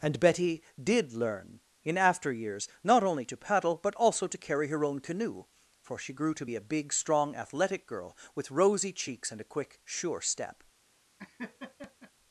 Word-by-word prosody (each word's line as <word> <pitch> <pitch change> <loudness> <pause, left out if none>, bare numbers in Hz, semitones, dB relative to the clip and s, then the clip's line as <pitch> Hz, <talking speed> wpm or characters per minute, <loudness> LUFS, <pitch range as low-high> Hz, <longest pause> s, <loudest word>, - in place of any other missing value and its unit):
And 150 -1 -1
Betty 170 -1 +4 0.2
did 210 - +2
learn, 115 -1 -4 0.2
in 160 +4 -1
after 180 -5 +5
years, 105 -4 -5 0.2
not 235 +5 +7
only 170 -10 0
to - - -9
paddle, 170 -5 +1
but 205 +2 -1
also 220 -4 +4
to 185 +2 -7
carry 150 -3 -1
her 155 0 -1
own 140 -1 0
canoe, 170 - -5 0.4
for - - -10
she 140 - -8
grew 155 +3 -1
to 150 -2 -8
be 120 -4 -6
a - - -5
big, 145 +7 -4
strong, 150 -2 +3
athletic 190 +6 -2
girl, - - -10 0.2
with - - -7
rosy 195 +5 +4
cheeks 130 -10 -5
and 110 - -13
a - - -10
quick, - - -7
sure - - -4
step. - - -2
155 Hz, 175 wpm, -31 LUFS, 135-185 Hz, 0.4 s, not